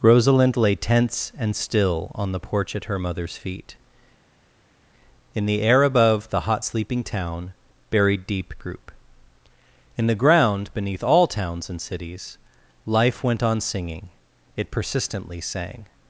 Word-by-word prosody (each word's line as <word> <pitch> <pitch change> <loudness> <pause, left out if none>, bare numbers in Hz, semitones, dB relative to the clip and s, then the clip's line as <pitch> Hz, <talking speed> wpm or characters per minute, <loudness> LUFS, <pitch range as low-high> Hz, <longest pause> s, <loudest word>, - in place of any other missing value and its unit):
Rosalind 125 +3 +6
lay 105 -4 +4
tense 120 +5 +1
and 110 -5 -2
still 95 -7 0
on 100 -2 -3
the 95 - -4
porch 100 0 -3
at 105 - -6
her 100 -3 -3
mother's 85 -2 -5
feet. 95 -1 -10 1.6
In 105 - -2
the 105 0 0
air 125 +5 +6
above 115 -5 +4
the - - -1
hot 110 -1 -1
sleeping 115 +2 -2
town, 90 -3 -6 0.4
buried 100 -3 +2
deep 95 -4 -5
group - - -12 1.1
In 115 0 +1
the 115 - +2
ground 115 -7 +4
beneath 100 -1 -5
all 170 +7 +6
towns 85 -3 -6
and 85 -2 -8
cities, 90 0 -9 0.5
life 115 +4 +2
went 120 -1 0
on 110 -2 +1
singing, 90 -3 -5 0.5
It - - -5
persistently 85 0 -4
sang. 95 +6 -7
105 Hz, 140 wpm, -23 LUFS, 95-115 Hz, 1.6 s, Rosalind